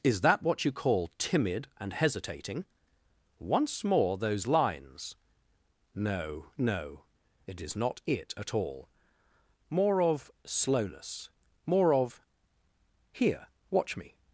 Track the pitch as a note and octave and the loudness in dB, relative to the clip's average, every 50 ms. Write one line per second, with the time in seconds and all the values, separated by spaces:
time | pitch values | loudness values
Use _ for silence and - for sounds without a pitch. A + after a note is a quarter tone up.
0 | - C#3+ A2+ F#2+ F#2 D#3 G3+ - - D#3+ - - - D3 C3+ - - C#3 A2+ F#2+ | 4 2 2 4 4 4 4 4 2 0 0 2 0 -2 -2 0 2 2 2 2
1 | E2+ - _ - - - - D#3+ A#2 F#2 F2 G#2 - - _ - G2+ G2 F#2 - | 0 -4 _ -8 -4 0 2 2 2 2 -2 -4 -6 -10 _ -8 -8 -6 -2 0
2 | D#3 D#3 - G2 - - E2 D2 - - G2 D3 F#3+ _ _ _ _ _ _ _ | 0 0 0 -2 -6 -8 -10 -8 -8 -8 -8 -8 -8 _ _ _ _ _ _ _
3 | _ _ _ _ _ _ _ _ - F2+ C3+ A3+ D4+ G3 - - - G3 G3 D#3+ | _ _ _ _ _ _ _ _ -4 0 0 0 0 0 -2 -4 0 2 4 4
4 | G#2 F2+ G2 F#2 A2 G#2+ G#2 G2+ - A#2+ D3 D#3+ C#3+ A2 E2 C#2 C2+ C2+ C2 - | 4 2 0 0 0 0 0 0 0 2 2 2 2 2 -2 -6 -12 -16 -14 -14
5 | - - - _ _ _ _ _ _ _ _ _ _ _ _ _ _ _ _ G2 | -14 -14 -14 _ _ _ _ _ _ _ _ _ _ _ _ _ _ _ _ -2
6 | G#2 G#2 G2+ F#2 D#2 D#2 D2+ D2 D2 - _ - B2+ A#2 G#2 F2 D2+ C#2+ D2 D#2 | -2 0 0 -2 -4 -4 -6 -8 -10 -14 _ -2 0 0 0 -2 -4 -8 -12 -16
7 | _ _ _ _ _ _ _ _ _ - F#2 E2+ F2+ - - G#2 A2+ B2+ - - | _ _ _ _ _ _ _ _ _ -12 -10 -10 -8 -8 -4 -2 -2 -2 -2 -4
8 | _ - C#3 F#2 - _ - G2 G#2 - - A2 F#2 D2 C2+ C2 C2 _ _ _ | _ -2 -2 -2 -4 _ -10 -10 -8 -2 -2 -2 -2 -2 -6 -12 -16 _ _ _
9 | _ _ _ _ _ _ _ _ _ _ _ _ _ _ D#3 F3+ G3 G#3 G3 F#3 | _ _ _ _ _ _ _ _ _ _ _ _ _ _ 0 0 2 2 4 4
10 | F3 E3 D#3 C#3 - - _ _ _ - - - - C3+ C3+ B2 G#2+ F#2 - C#2+ | 4 2 2 0 -4 -14 _ _ _ -6 -2 -2 2 2 4 2 2 0 -6 -10
11 | - - - - - - _ _ _ _ _ _ _ - F3 G3 F#3 E3 C#3+ C3+ | -12 -12 -12 -12 -14 -16 _ _ _ _ _ _ _ 2 4 4 6 6 6 4
12 | B2+ A#2+ - - _ _ _ _ _ _ _ _ _ _ _ _ _ _ _ _ | 2 0 -4 -16 _ _ _ _ _ _ _ _ _ _ _ _ _ _ _ _
13 | _ _ _ - B3+ F#3 - - - - _ _ _ _ F#3+ F#3+ - - - - | _ _ _ 2 2 2 2 0 -10 -18 _ _ _ _ 0 0 0 0 -6 -8
14 | E2+ - _ _ _ _ | -10 -12 _ _ _ _